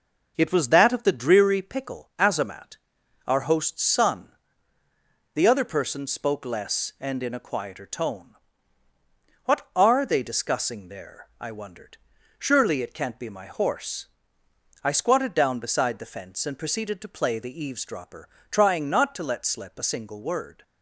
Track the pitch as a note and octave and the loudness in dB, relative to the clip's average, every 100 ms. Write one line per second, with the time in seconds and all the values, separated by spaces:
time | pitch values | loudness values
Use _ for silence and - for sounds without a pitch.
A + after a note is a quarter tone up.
0 | _ _ _ - D#3+ F3+ B2 E3 A3+ A#3+ | _ _ _ -2 2 2 6 6 8 4
1 | G3+ C3 B2+ G3 G3 G3 F#3 C4 C4 E2+ | 0 0 6 6 6 2 -2 -8 -8 -12
2 | - - G3 D#3+ A2+ D#2+ - - _ _ | -14 0 2 2 -4 -6 -18 -20 _ _
3 | _ _ - C3+ C3+ D#3+ - - - - | _ _ 0 0 2 0 0 -4 -2 2
4 | G#3+ G2+ F2+ _ _ _ _ _ _ _ | 2 0 -12 _ _ _ _ _ _ _
5 | _ _ _ - F#3+ B3+ A#3+ D#3 C3 - | _ _ _ 2 4 4 2 -2 -2 -6
6 | C#3 - C#3+ C#3+ B2 A2+ G2 - - _ | -8 -4 -2 -2 -4 -6 -4 -6 -6 _
7 | C#3 C3 B2 B2 - A#2 G2 F#2 G2 - | -6 -4 -4 -8 -6 -8 -6 -14 -14 -4
8 | D#3+ G2+ E2+ _ _ _ _ _ _ _ | -4 -4 -14 _ _ _ _ _ _ _
9 | _ _ _ _ - C#4+ - - G#3 B3+ | _ _ _ _ 0 0 0 4 6 6
10 | C4 D3 A#2 - - B2+ - A2 F2+ G2 | 2 0 0 -6 -2 -2 -4 -8 -12 -14
11 | E2 - - _ A#2 G#2+ G2+ E2+ - - | -14 -18 -20 _ -12 -10 -14 -16 -20 -20
12 | _ _ _ _ - C#4+ A3 C#3 A#2+ - | _ _ _ _ 2 4 4 0 -2 -4
13 | C3+ - A2+ G2 F#2+ - F#3 F#2 - - | -4 -4 -10 -10 -14 -2 0 0 -8 -10
14 | - _ _ _ _ _ _ _ C#3 D3 | -12 _ _ _ _ _ _ _ -2 0
15 | - B3+ B3+ D#3+ C3+ B2+ A#2 - B2+ G#2+ | 4 2 4 2 2 0 -4 0 -2 -2
16 | - G#2+ F#2 - D3 C3+ D#3 - G#3 G3+ | -12 -12 -12 -8 -6 -6 -6 -4 -4 -6
17 | G3+ - C3+ A2+ B2 D3 C#3+ A#2+ - G2 | -10 -4 -2 -2 -8 -8 -10 -8 -10 -12
18 | - E2 D#2 _ _ - G3+ F3 C#3+ F#3+ | -14 -20 -20 _ _ 2 4 4 0 0
19 | C4+ - D3+ A#2 - - F#2+ - - C3+ | 0 -2 -4 -4 -4 -6 -10 -8 -6 -6
20 | G#2+ G#2+ A#2+ E3+ D2+ E2 _ _ | -8 -8 -4 -4 -6 -16 _ _